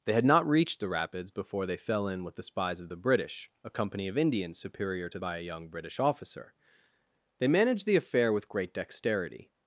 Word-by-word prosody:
They - - +2
had 115 +2 +4
not 160 +4 +8
reached 160 +2 +4
the 105 - -3
Rapids 90 +1 -3
before 100 0 -4
they 90 -1 -3
fell 105 -3 -1
in 95 -1 -5
with 85 - -10
the - - -10
spies 90 -2 -3
of 85 -1 -13
the 90 - -9
British 85 - 0
a - - -11
company 100 -1 -3
of 95 - -5
Indians 105 - +1
superior 95 -4 -5
to 100 - -9
by 90 -2 -4
a - - -8
young 80 -1 -9
British - - -10
officer: - - -1 0.8
they 125 - +2
managed 210 - +4
the 205 -3 +6
affair 120 -9 +3
with 105 -1 -1
great - - -4
dexterity. - - -4
100 Hz, 210 wpm, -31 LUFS, 90-130 Hz, 0.8 s, not